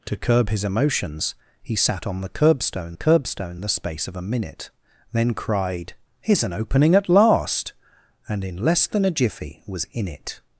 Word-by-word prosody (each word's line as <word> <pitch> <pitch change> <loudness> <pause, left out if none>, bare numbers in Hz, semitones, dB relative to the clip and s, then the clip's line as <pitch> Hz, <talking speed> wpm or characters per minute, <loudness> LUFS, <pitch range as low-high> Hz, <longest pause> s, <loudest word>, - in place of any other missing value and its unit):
To - - -5
curb 120 -3 +2
his 105 -1 -2
emotions, 100 - -1 0.3
he 115 - -5
sat 95 -3 +1
On 95 -1 -5
the 95 - -7
curbstone 105 - +1
curbstone 100 - 0
the 105 - -7
space 80 -5 -2
of 95 - -10
a 90 - -7
minute, 110 +3 -5 0.4
Then 115 0 +1
cried, 95 -6 -3 0.3
"Here's - - +3
an - - -3
opening 135 - +3
at 195 -1 +4
last!" 210 +5 +4 0.6
And 100 -3 -3
in 90 -2 -8
less 165 - +3
than 205 -2 0
a 190 - +3
jiffy 125 - -3
was 90 -4 -4
in 110 -5 -4
it! 80 - -10
105 Hz, 175 wpm, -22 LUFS, 95-135 Hz, 0.6 s, at